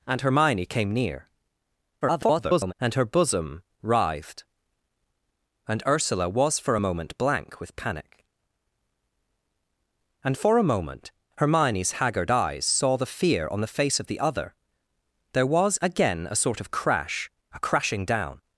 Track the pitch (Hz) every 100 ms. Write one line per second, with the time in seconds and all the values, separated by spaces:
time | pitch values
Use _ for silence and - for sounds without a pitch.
0 | - 127 131 135 156 104 90 120 101 113
1 | 110 67 - _ _ _ _ _ _ _
2 | 127 131 135 160 107 175 95 - 123 131
3 | 117 170 165 92 78 80 _ _ 107 117
4 | 85 76 - - _ _ _ _ _ _
5 | _ _ _ _ _ _ - 107 - 151
6 | - 95 90 110 147 - - 110 98 85
7 | 78 - 131 123 - - - - 123 78
8 | - _ _ _ _ _ _ _ _ _
9 | _ _ _ _ _ _ _ _ _ _
10 | _ _ 135 131 208 233 185 104 76 65
11 | - _ _ - 147 160 143 98 92 -
12 | 127 98 87 123 85 71 - - 135 131
13 | 131 - 180 101 78 98 110 - 143 -
14 | - - 151 117 76 _ _ _ _ _
15 | _ _ _ 131 131 165 202 196 180 170
16 | 147 85 82 104 127 107 95 - 156 101
17 | - - - _ _ - - 151 - 104
18 | 92 113 78 65 _